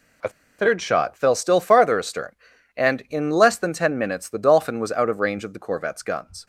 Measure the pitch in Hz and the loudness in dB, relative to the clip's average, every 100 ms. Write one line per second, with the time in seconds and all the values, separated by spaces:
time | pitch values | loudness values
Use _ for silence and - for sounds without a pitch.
0 | _ _ - _ _ _ 202 - - 98 | _ _ -12 _ _ _ -2 -2 0 0
1 | 65 _ 135 120 - 180 175 233 190 104 | 0 _ 0 0 2 0 4 4 4 0
2 | - - - _ _ _ _ - 131 131 | -2 -10 -12 _ _ _ _ -2 -2 -2
3 | - 151 151 160 226 - 175 160 165 135 | -6 -6 -2 4 4 4 -6 -2 -2 -2
4 | 107 92 - 110 127 156 - 117 110 110 | -4 -4 -8 0 4 4 2 -6 -4 0
5 | 120 101 104 101 104 95 - 87 78 - | 0 0 -2 -2 -10 -12 -6 -6 -6 -8
6 | - 78 - - | -6 -6 -8 -20